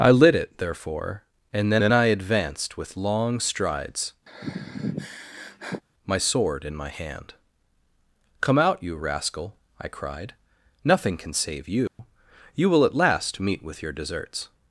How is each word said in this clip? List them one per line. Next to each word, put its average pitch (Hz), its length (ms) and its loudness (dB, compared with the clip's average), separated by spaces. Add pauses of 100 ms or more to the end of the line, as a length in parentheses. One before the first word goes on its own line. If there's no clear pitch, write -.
I 127 80 8
lit 139 240 10
it, - 240 -4
therefore, 85 680 -8 (280)
and 104 180 2
then 107 120 6
then 107 120 6
I 120 140 6
advanced 95 720 0
with - 200 -10
long 110 420 0
strides, - 760 -4 (1900)
my 95 120 0
sword 87 460 0
in 76 120 -6
my 71 140 -8
hand. - 440 -10 (1040)
'Come 139 200 4
out, 175 240 2
you 85 120 -6
rascal!' 78 600 -6 (240)
I - 80 -10
cried. 73 480 -10 (480)
'Nothing 135 340 2
can - 160 -10
save - 340 -4
you. 107 380 -2 (480)
You 185 160 4
will 156 160 6
at - 80 0
last 139 460 0
meet 95 240 -2
with 80 180 -12
your 78 100 -6
deserts.' 78 580 -8 (220)